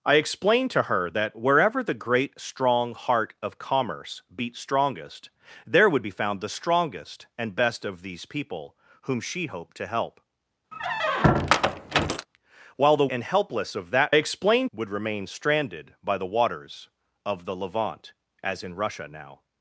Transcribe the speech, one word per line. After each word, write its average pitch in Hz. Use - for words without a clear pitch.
I 139
explained 220
to 131
her 92
that 107
wherever 156
the 165
great 123
strong 120
heart 113
of 101
commerce 104
beat 120
strongest, 131
there 180
would 135
be 104
found 104
the 104
strongest 156
and 110
best 117
of 95
these 90
people 87
whom 127
she 175
hoped 90
to 98
help; 101
while 147
the 143
and 120
helpless 143
of 90
that 135
explained 220
would 110
remain 101
stranded 131
by 101
the 95
waters 92
of 98
the 95
Levant, 95
as 95
in 90
Russia 98
now. 71